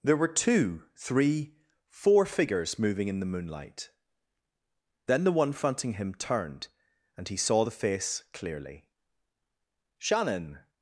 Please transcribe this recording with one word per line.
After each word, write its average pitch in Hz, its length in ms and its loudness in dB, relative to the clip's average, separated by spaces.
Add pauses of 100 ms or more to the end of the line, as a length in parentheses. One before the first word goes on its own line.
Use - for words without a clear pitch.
There 147 140 4
were 160 100 2
two, 156 560 2 (140)
three, 147 560 0 (340)
four 202 380 4
figures 101 540 0
moving 101 280 0
in 98 120 -2
the 95 60 -4
moonlight. 85 680 -8 (1160)
Then 147 180 2
the 185 60 6
one 151 200 2
fronting 131 420 -2
him 98 220 -6
turned 85 540 -6 (480)
and 90 100 -10
he 98 80 -8
saw 110 300 2
the 113 80 -2
face - 500 -4 (100)
clearly. 73 580 -10 (1080)
Shannon! 92 640 -2 (220)